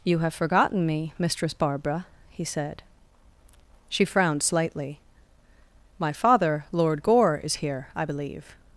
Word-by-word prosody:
"You 175 -2 +2
have 165 -1 -1
forgotten 180 +1 +2
me, 155 -1 -3
Mistress 165 -2 -1
Barbara," 150 +3 -3 0.2
he 175 - -8
said. 150 -1 -6 1.1
She 205 - +2
frowned 175 -6 +2
slightly. 150 -4 -1 1.0
"My 155 -2 -1
father, 160 - +3
Lord 160 -3 +1
Gore, 215 -9 +5
is 150 - 0
here, 140 -3 -6
I - - -3
believe." 145 -2 -8
160 Hz, 130 wpm, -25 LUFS, 150-175 Hz, 1.1 s, Gore